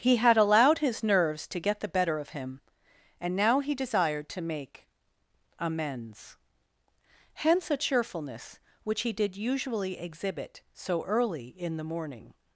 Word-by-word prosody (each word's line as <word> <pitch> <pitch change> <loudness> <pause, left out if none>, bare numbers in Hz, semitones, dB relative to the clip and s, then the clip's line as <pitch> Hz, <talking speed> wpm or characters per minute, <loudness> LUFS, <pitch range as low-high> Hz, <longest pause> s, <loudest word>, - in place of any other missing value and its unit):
He 250 0 +6
had 235 0 +6
allowed 225 +9 +7
his 255 -8 -1
nerves 170 -8 +2
to 180 - -5
get 205 +4 -1
the 210 - -3
better 180 -5 +1
of 150 -1 -7
him, 130 -2 -9 0.6
and 175 +1 -3
now 220 +7 +4
he 285 +1 -2
desired 165 - 0
to 185 - -6
make 155 -5 -7 0.7
amends. 145 -10 -6 1.0
Hence 330 +2 +2
a 295 - +2
cheerfulness 185 - -2 0.3
which 215 0 -1
he 235 -1 -2
did 205 -2 -2
usually 225 -5 -2
exhibit 175 0 -7
so 175 -3 -3
early 195 - -1
in 170 0 -6
the 155 - -6
morning. 155 -7 -8
185 Hz, 150 wpm, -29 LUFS, 155-230 Hz, 1.0 s, allowed